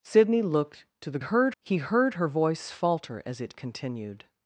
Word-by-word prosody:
Sidney 225 +1 +6
looked 150 -6 -1
to 155 - -8
the 145 - -4
heard. 240 - +2
He 190 -3 -1
heard 245 - +3
her 170 -1 0
voice 160 +1 0
falter 160 - -2
as 125 +1 -9
it 120 - -9
continued. 120 -5 -9
160 Hz, 175 wpm, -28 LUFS, 130-215 Hz, -, Sidney